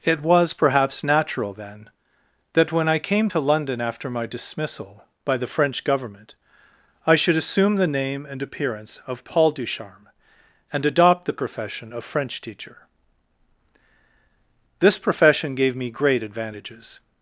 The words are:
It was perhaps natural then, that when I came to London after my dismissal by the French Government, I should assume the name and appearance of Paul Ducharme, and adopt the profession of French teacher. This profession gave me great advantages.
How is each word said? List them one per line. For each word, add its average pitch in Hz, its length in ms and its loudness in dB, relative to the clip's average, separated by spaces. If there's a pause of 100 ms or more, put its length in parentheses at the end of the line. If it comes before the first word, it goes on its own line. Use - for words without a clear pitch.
It 160 200 0
was 170 300 4
perhaps 135 500 2
natural 143 500 0
then, 104 340 -16 (640)
that 160 180 2
when 160 180 0
I 160 80 2
came 208 320 0
to 175 120 0
London 139 420 0
after 120 280 -6
my 120 160 -4
dismissal 110 760 -6 (220)
by 131 100 2
the 120 120 -4
French 143 360 0
Government, 113 520 -4 (720)
I 165 100 6
should 160 200 2
assume 196 400 0
the 190 120 0
name 139 380 -4
and 135 160 -10
appearance 120 680 -6
of 127 180 -8
Paul 160 260 2
Ducharme, 101 560 -10 (640)
and 143 140 -2
adopt 170 400 4
the - 80 -2
profession 110 600 -8
of 120 120 -10
French - 380 -6
teacher. - 360 -16 (2000)
This 196 180 4
profession 151 580 4
gave 131 200 2
me 127 140 -4
great 127 320 2
advantages. 110 800 -10 (220)